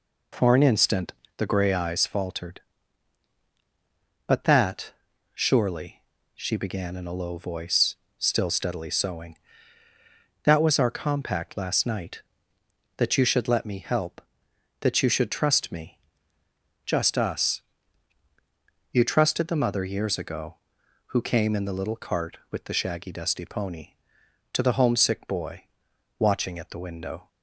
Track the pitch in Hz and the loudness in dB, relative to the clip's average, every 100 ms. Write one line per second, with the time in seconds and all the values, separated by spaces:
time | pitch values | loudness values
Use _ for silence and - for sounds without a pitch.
0 | _ _ _ - 123 127 143 107 - 98 | _ _ _ 2 6 8 6 6 2 0
1 | 87 _ _ - 104 101 101 92 85 85 | -2 _ _ -8 0 2 4 2 0 -2
2 | - 104 95 - 87 90 _ _ _ _ | -2 -2 -4 -6 -10 -14 _ _ _ _
3 | _ _ _ _ _ _ _ _ _ _ | _ _ _ _ _ _ _ _ _ _
4 | _ _ - 127 - 143 95 101 - _ | _ _ -2 0 4 4 4 -4 -16 _
5 | _ _ _ - - 123 101 82 87 _ | _ _ _ -6 2 2 2 -4 -10 _
6 | _ _ _ - - 107 98 95 87 92 | _ _ _ -12 -6 -4 -4 -4 -6 -6
7 | 90 90 87 87 90 82 85 - - - | -6 -6 -6 -6 -8 -8 -4 0 0 -4
8 | _ _ - - 92 - 92 85 80 - | _ _ -2 0 0 -2 -4 -6 -6 -4
9 | 98 85 82 82 _ - - _ _ _ | -4 -6 -12 -16 _ -20 -20 _ _ _
10 | _ _ _ _ - 151 160 - 120 - | _ _ _ _ 4 4 4 2 0 0
11 | 147 143 - 87 85 - 92 - 120 107 | -4 -4 -2 -4 -4 -6 -4 -2 -2 -4
12 | 87 - _ _ _ _ _ _ _ - | -6 -14 _ _ _ _ _ _ _ -2
13 | 117 - 127 123 113 120 110 95 - 120 | 0 2 4 2 2 0 0 -8 -2 -2
14 | 87 - _ _ _ _ _ _ 127 - | -2 -10 _ _ _ _ _ _ 0 2
15 | 127 - 120 - 147 - - 82 85 _ | 0 2 0 0 0 0 -2 -10 -10 _
16 | _ _ _ _ _ _ _ _ - 143 | _ _ _ _ _ _ _ _ -2 0
17 | 107 - 107 80 - - _ _ _ _ | 0 0 0 0 -4 -4 _ _ _ _
18 | _ _ _ _ _ _ _ _ _ 127 | _ _ _ _ _ _ _ _ _ 2
19 | 117 - 151 - 165 160 113 98 95 98 | 4 4 4 2 -2 0 0 0 -2 -2
20 | 107 - - 78 78 - _ _ _ _ | -2 -4 -6 -8 -8 -14 _ _ _ _
21 | _ 123 - 120 107 104 101 95 95 113 | _ -2 0 0 2 0 -2 -2 -4 -6
22 | - 90 85 - _ 90 - 90 95 87 | -2 -2 -2 -10 _ -10 -6 -4 -4 -6
23 | 90 87 82 - 87 - 98 82 76 _ | -8 -8 -6 -6 -6 -6 -6 -8 -12 _
24 | _ _ _ _ _ - 123 113 123 117 | _ _ _ _ _ 0 0 4 2 4
25 | - 110 - 95 78 92 _ _ _ _ | 0 -2 -4 -4 -4 -10 _ _ _ _
26 | _ _ 107 98 - 87 80 85 90 82 | _ _ 2 2 -2 -8 -10 -8 -8 -8
27 | 80 82 _ _ | -8 -10 _ _